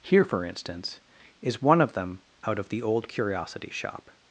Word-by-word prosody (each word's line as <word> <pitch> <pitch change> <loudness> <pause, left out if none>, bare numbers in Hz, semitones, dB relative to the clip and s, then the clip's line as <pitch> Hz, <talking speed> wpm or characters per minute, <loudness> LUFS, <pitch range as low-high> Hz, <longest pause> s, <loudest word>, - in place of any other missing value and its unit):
Here 190 0 +8
for 90 - -2
instance 90 0 -7 0.4
is 125 0 -2
one 155 +4 +8
of 135 - +4
them 90 0 -5 0.2
out 110 -1 0
of 100 -1 -6
The 110 +3 -3
Old 115 +1 +1
Curiosity 95 -5 -3
Shop. - - -7
105 Hz, 180 wpm, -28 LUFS, 90-120 Hz, 0.4 s, Here